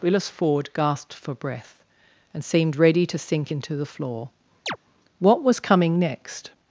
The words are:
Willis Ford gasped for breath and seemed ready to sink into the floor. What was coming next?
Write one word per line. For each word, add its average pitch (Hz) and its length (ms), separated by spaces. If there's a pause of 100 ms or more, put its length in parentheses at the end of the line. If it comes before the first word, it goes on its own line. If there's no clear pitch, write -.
Willis 185 280
Ford 147 440
gasped 147 400
for - 220
breath 120 480 (500)
and 151 100
seemed 160 320
ready 165 300
to 165 120
sink 151 360
into 151 240
the 147 100
floor. 127 460 (880)
What 226 240
was 254 160
coming 175 400
next? - 540 (180)